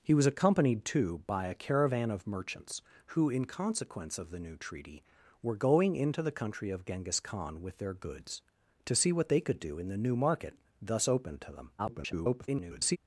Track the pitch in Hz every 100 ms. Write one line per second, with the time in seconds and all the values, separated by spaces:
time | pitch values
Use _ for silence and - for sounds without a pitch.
0 | - 151 139 139 190 190 139 113 - 156
1 | 92 85 - 98 92 90 - 139 147 123
2 | 117 101 - 98 - - - - _ -
3 | - 165 151 127 127 - 208 220 - 104
4 | 80 - 82 87 82 78 - 78 71 76
5 | _ _ - _ 117 104 131 156 190 147
6 | 143 147 160 - 110 - 104 92 90 92
7 | 90 - - 104 76 80 92 - 98 92
8 | 82 65 - - _ _ _ _ - 123
9 | 180 170 156 143 - - 80 76 92 98
10 | 123 123 143 170 76 - _ _ 104 113
11 | - 127 131 71 - 69 - - - 120
12 | 69 82 82 123 - 139 87 - - 175